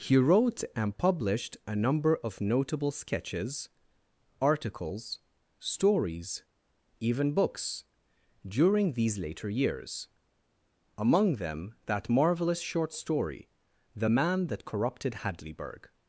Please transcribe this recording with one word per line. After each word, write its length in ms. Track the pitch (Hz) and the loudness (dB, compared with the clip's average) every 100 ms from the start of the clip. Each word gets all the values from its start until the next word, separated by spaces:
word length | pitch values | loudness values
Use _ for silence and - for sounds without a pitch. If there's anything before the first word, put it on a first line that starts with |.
He 160 | - 131 | 6 6
wrote 460 | 131 196 247 - - | 8 6 4 0 -6
and 220 | - 107 - | -2 -2 2
published 600 | 185 175 101 110 - - - | 0 2 0 0 -4 -12 -4
a 80 | |
number 420 | 104 117 151 151 160 | 0 2 2 2 0
of 180 | 113 - | -2 -2
notable 480 | 101 123 135 147 143 | 2 2 0 -2 -2
sketches, 800 | - - 90 - 87 110 143 - _ _ _ _ _ _ _ | -4 -6 -6 -4 -4 -4 -6 -12 _ _ _ _ _ _ _
articles, 800 | 139 151 110 - 82 101 - - _ _ _ _ | 0 2 -2 -4 -6 -6 -10 -14 _ _ _ _
stories, 840 | - - 196 196 95 82 85 - _ _ _ _ _ _ | -8 2 2 4 0 -4 -8 -10 _ _ _ _ _ _
even 340 | 113 120 147 | -2 2 2
books, 500 | 151 190 - - - _ _ _ _ _ _ | 2 0 -2 -8 -10 _ _ _ _ _ _
during 500 | 95 107 175 208 196 | -6 2 4 4 2
these 260 | 117 113 101 | 2 0 0
later 280 | 80 85 104 | -6 -4 -4
years, 600 | 110 123 67 - - - _ _ _ _ _ _ _ _ - | 0 0 -2 -8 -12 -12 _ _ _ _ _ _ _ _ -2
among 380 | 110 170 214 | 4 4 4
them 400 | 117 85 76 98 - | 0 -4 -6 -8 -10
that 240 | - 104 - | -4 -2 2
marvelous 520 | 123 160 170 170 170 | 2 2 2 -2 -2
short 320 | - 165 160 | -4 -4 -4
story 580 | - - 151 85 65 - _ _ _ _ | -6 -2 -2 -2 -6 -16 _ _ _ _
"The 140 | 107 110 | -2 2
Man 380 | 120 165 185 180 | 2 2 0 -2
That 180 | 110 | -4
Corrupted 520 | - 107 120 - 127 117 | -4 -2 -2 -2 -6 -2
Hadleyburg." 760 | 104 85 78 78 71 62 - _ | -4 -4 -10 -10 -10 -12 -18 _